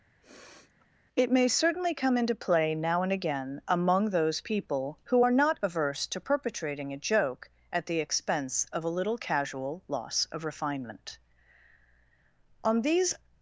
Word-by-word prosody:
It 250 0 +3
may 250 -1 +6
certainly 335 +6 +3
come 265 -3 +1
into 235 -1 +1
play 160 -6 +2
now 165 +3 +1
and 185 - -1
again 145 -7 -3
among 180 +4 +3
those 160 -3 +1
people 150 - -3
who 245 -1 +5
are 245 0 +5
not 290 +5 +4
averse 160 -8 -1
to 185 - -4
perpetrating 165 - -3
a 140 - -7
joke 145 -4 0 0.2
at 175 -2 -1
the 165 -2 -1
expense 135 -4 0
of 170 - -3
a 165 - -1
little 185 +7 -1
casual 140 - -3
loss 140 -5 -1
of 160 0 -9
refinement. 145 -8 -6 1.4
On 225 +1 +2
these 350 +7 +3
175 Hz, 145 wpm, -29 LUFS, 145-235 Hz, 1.4 s, may